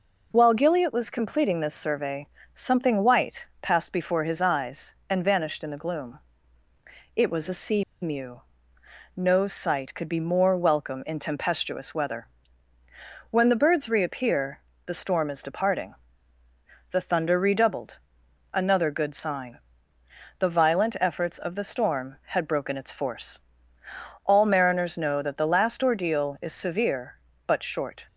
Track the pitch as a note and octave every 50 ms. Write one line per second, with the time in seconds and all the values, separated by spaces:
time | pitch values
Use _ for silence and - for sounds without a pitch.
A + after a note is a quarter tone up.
0 | _ _ _ _ _ _ - A3+ A#3 A#3 A3+ A3 C#4 D4+ E4+ F4+ F4+ E4 - A#3+
1 | A#3 - - A#3+ A3+ G#3 - D4+ D#4 G#3+ F3 E3 D#3 D3+ - - - D#3+ D3 C#3+
2 | D3 C#3 C#3 C#3 D3 _ _ - - - _ - - - B3+ B3 B3 B3+ A3+ G3+
3 | G3 A#3+ B3+ G3+ D3 - - - - _ _ - - - F3+ E3 - - - F3+
4 | - - F3 E3 D3+ D#3+ E3 D#3+ F#3 F#3 E3 C#3+ C3 B2 C3 - - - - _
5 | _ _ F#3+ F#3 E3+ G3 G3+ F3+ D#3+ D3+ - - - D3+ D3 C#3+ D#3 E3+ F3 D#3
6 | C3 A#2+ B2 D3+ _ _ _ _ _ _ _ _ _ _ _ _ _ - - -
7 | - _ _ - A#3+ - E3+ D#3+ D#3 - F#3 - - - G#3+ G#3 F#3+ _ _ _
8 | F3+ D#3+ D3 C#3 C3 B2 B2 A#2+ _ _ _ _ _ _ _ _ _ - - -
9 | - _ _ F#3 F3+ F3+ F#3 F#3+ G3 G3+ - - - F3 D3+ C#3 C3+ - - -
10 | E3 D#3 E3+ E3 D#3+ E3+ F3 F3+ F#3 F#3+ F#3+ F3+ E3+ E3+ D3+ D3+ - - C3 C3
11 | C3 D3+ D#3+ D3+ - E3 D3 C#3 - F3+ E3 - - - C3+ C3 C3+ - - D#3+
12 | D3 C3+ A#2 A#2 - _ _ _ _ _ _ _ _ _ _ _ _ _ - -
13 | - - - - - _ - A3+ A#3 A#3+ A#3+ A3 C#4 D#4+ F4+ D#4 - A3 A3+ G#3+
14 | F#3 E3+ - - B3+ A#3+ E3+ C#3+ C3+ C3+ C#3+ - _ _ _ _ _ - E3+ -
15 | - - F#3 E3 D#3 D3 C#3+ - - F#3+ - - G3 G3+ F3+ C3+ F#2 G2+ - _
16 | _ _ _ _ _ _ _ _ _ _ _ _ _ _ - - _ _ - F#3
17 | - - F3 E3 E3 D#3+ F3+ F3+ F#3+ G3+ G3+ G#3 A#3 A3 D#3 B2 A2+ - - _
18 | _ _ _ _ _ _ _ _ _ _ - G3 F#3 F#3+ G3 F3+ E3+ D3+ C#3+ D#3
19 | D3+ D3 D3 - - D#3+ C#3+ C#3 B2+ B2 A#2+ C3 _ _ _ _ _ _ _ _
20 | _ _ - - - - _ _ F#3+ F3+ E3 E3+ D#3+ D#3 E3 F3+ G#3+ A#3 A3+ -
21 | F3+ F3+ - - F3 E3+ - - - F3 F3+ G3+ G3+ - - - A3+ F3+ D3 C3
22 | B2+ C3+ C#3 - _ - - F#3+ E3 - D#3+ D3 C3+ - C#3 C3+ C3 - - -
23 | C#3+ C3 A2+ - - - - - _ _ _ _ _ _ _ _ - - - -
24 | - - - - _ - G3+ G3+ G#3+ G#3+ G3 F#3 F3+ F3+ F3+ F3+ F3+ E3+ - E3+
25 | D#3 D3 C#3+ C#3+ C#3+ D3 C#3 - D#3 D#3 E3+ F#3 G#3+ A#3 - - C4+ B3+ A#3+ F#3+
26 | F3+ E3 D#3 D3 C#3+ C#3+ C#3 - - E3 E3 - - F3+ D#3+ G3 A#3+ F#3+ C#3 B2+
27 | B2 - - _ _ _ _ _ _ - D#3+ - - - - E3+ C#3 A#2+ - -
28 | - _ _